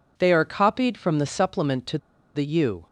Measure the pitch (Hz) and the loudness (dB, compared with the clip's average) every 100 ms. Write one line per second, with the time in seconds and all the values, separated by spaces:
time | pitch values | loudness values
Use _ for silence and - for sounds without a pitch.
0 | _ _ 180 170 156 - 202 202 254 208 | _ _ 2 4 2 2 0 2 -2 -2
1 | 180 151 143 - 185 - 147 131 - 156 | -2 0 -2 -2 -2 0 -2 -2 -4 -10
2 | _ _ _ 147 143 165 135 90 - | _ _ _ -6 -2 0 0 -4 -12